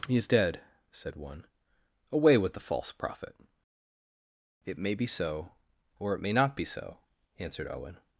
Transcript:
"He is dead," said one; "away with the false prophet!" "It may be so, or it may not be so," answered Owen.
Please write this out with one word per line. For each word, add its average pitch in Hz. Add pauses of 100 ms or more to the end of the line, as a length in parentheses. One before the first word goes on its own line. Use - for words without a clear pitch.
"He 123
is 117
dead," 98 (320)
said -
one; 73 (640)
"away 151
with 95
the -
false -
prophet!" - (1300)
"It -
may 98
be 117
so, 78 (460)
or 101
it -
may 98
not 139
be 85
so," - (400)
answered 85
Owen. 65 (220)